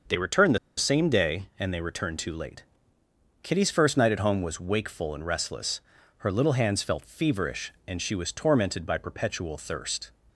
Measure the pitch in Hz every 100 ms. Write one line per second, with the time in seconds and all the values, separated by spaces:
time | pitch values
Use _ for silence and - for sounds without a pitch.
0 | - 90 92 - 196 104 _ - - 143
1 | 170 110 80 85 98 _ 95 87 85 -
2 | 90 78 87 80 73 - _ _ _ _
3 | _ _ _ _ - 175 196 - 147 139
4 | 113 101 104 98 85 78 90 107 101 -
5 | 80 73 82 82 - 62 - - _ -
6 | _ _ 104 95 151 131 110 101 - 80
7 | - - 160 98 78 58 - _ - 90
8 | - 98 85 - 160 135 95 92 82 80
9 | 90 - 110 - 87 73 - 78 - -
10 | - _ _